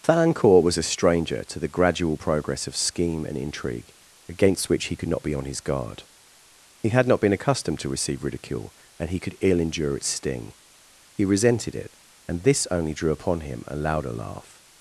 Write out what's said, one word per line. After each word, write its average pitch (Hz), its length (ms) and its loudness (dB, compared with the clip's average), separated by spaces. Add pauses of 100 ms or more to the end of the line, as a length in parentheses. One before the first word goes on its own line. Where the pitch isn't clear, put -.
Valancourt 160 600 6
was 82 160 2
a 80 40 -2
stranger 82 600 0
to - 160 -12
the 78 80 -4
gradual 85 500 2
progress 76 540 -2
of - 80 -10
scheme 82 480 -2
and - 120 -6
intrigue, 65 560 -8 (360)
against 90 400 2
which - 160 0
he 85 120 -6
could 82 140 -6
not - 140 -2
be 76 100 -2
on 69 140 -4
his 67 120 -8
guard. 62 440 -6 (800)
He 110 80 0
had 123 160 4
not 113 140 4
been 101 120 6
accustomed 95 460 0
to 73 100 -6
receive 67 360 -4
ridicule, 60 500 -8 (240)
and 85 100 -4
he 90 100 -4
could - 220 -8
ill 92 180 4
endure 78 380 -2
its - 100 -6
sting; 60 460 -6 (600)
he 104 100 2
resented 104 500 2
it, - 220 -12 (320)
and 85 140 -4
this 135 280 2
only 82 220 0
drew 80 180 0
upon 82 300 -2
him 67 280 -10
a 71 80 -8
louder 76 360 -2
laugh. - 480 -12 (200)